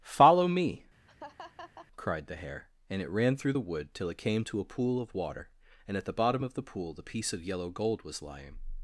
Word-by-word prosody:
'Follow 180 +2 +9
me,' 180 0 0 1.1
cried - - -4
the - - -10
Hare, - - -11 0.2
and 95 0 -3
it - - -6
ran 125 +6 +3
through 135 0 0
the 140 0 +1
wood 80 - -6
till 90 -3 -4
it - - -9
came 110 0 0
to 110 - -3
a - - -3
pool 125 +4 -1
of 115 - -11
water. 90 -4 -6 0.4
And 100 - -5
at 95 - -4
the - - -4
bottom 125 +4 +2
of 130 0 -5
the 135 - -5
pool 90 -8 -8
the - - -16
piece 110 -2 -3
of 80 - -6
yellow 90 -1 -5
gold 110 +4 -2
was 75 0 -9
lying. 70 0 -14
110 Hz, 225 wpm, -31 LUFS, 90-125 Hz, 1.1 s, Follow